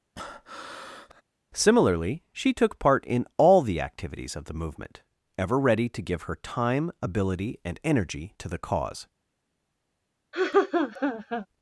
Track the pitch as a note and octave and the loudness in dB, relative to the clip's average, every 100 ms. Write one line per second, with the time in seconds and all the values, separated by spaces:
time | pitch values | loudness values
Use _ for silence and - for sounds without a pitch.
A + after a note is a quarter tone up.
0 | _ - - - - - - - - - | _ -16 -16 -16 -18 -16 -16 -16 -16 -18
1 | - - _ _ _ - G3+ A#3+ C3 E2+ | -20 -20 _ _ _ 2 4 6 6 4
2 | E2+ D3+ _ - C4 B3+ A3+ - C#3+ C3 | 0 -4 _ -2 -2 2 0 4 4 4
3 | - A#2+ - - D#3+ F#3+ A#2+ D#2+ C2+ - | 2 -2 -2 4 8 8 6 -2 -4 -6
4 | E2+ - B1+ D2+ C#2+ D#2+ D#2+ - - - | -10 -8 -10 -10 -8 -6 -6 -8 -16 -16
5 | _ _ _ - F#2 C3 C3+ A2 A#2+ - | _ _ _ -6 0 2 4 2 0 -4
6 | F2 F2 - - - - A#2+ C3+ E3+ - | -4 -4 -4 -10 -8 -2 0 0 -2 -6
7 | F#2 F2 F#2+ F2+ G#2 - F2 E2+ D#3+ C#3 | -4 -2 -2 -2 -4 -6 -10 -6 0 0
8 | E2+ C#2+ F2 _ F#2 F2 - F2 A#1 - | 0 -8 -12 _ -10 -10 -4 -4 -4 -10
9 | - _ _ _ _ _ _ _ _ _ | -18 _ _ _ _ _ _ _ _ _
10 | _ _ _ - F#4 G4 - F4 C4 G#3+ | _ _ _ -4 2 2 2 0 -2 -2
11 | C4+ A3+ - A#3 G#3 _ | -4 -4 -8 -10 -10 _